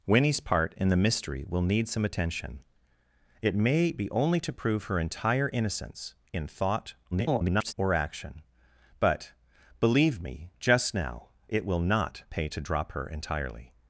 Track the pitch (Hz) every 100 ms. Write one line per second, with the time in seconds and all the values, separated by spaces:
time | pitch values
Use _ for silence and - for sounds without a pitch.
0 | - 113 147 143 - 87 80 - 95 90
1 | 104 - - 67 69 87 90 107 113 110
2 | 104 - 85 - - 65 - _ _ _
3 | _ _ _ _ 107 101 113 156 170 120
4 | 101 110 151 170 - - 117 107 - 92
5 | 82 - 110 127 139 120 110 - - -
6 | - _ _ 85 73 - 95 110 - -
7 | _ 90 160 123 87 98 - - 95 85
8 | 73 - 78 73 - _ _ _ _ -
9 | 98 76 - _ _ _ _ - 117 127
10 | 156 107 78 64 87 _ - 123 - 101
11 | 67 58 - _ - 107 98 87 87 107
12 | 90 - - - 78 - 71 76 78 69
13 | 65 76 - 78 65 57 - _